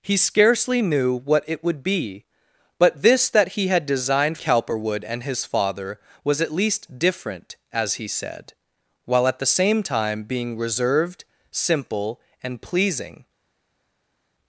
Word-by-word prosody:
He 200 0 0
scarcely 235 +5 +4
knew 140 - +1
what 145 +5 +1
it 160 -1 -5
would 165 -5 -2
be; 115 - -3 0.5
but 170 -4 +4
this 255 +1 +6
that 210 -6 +4
he 195 0 -2
had 180 -4 +1
designed 140 +3 +1
Cowperwood 110 -5 -1
and 120 +1 -7
his 135 -3 -3
father 100 +1 -3 0.2
was 145 +1 0
at 165 -2 -1
least 200 - -2
different, 180 +2 -2 0.2
as - - -1
he - - -8
said, - - -7 0.5
while 125 +1 +2
at 130 - 0
the 135 - -4
same 200 - +4
time 110 - -2
being 120 0 -5
reserved, 125 +9 -1 0.3
simple, 115 - -2 0.2
and 125 -2 -7
pleasing. 180 -4 -2
145 Hz, 140 wpm, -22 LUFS, 120-185 Hz, 0.5 s, this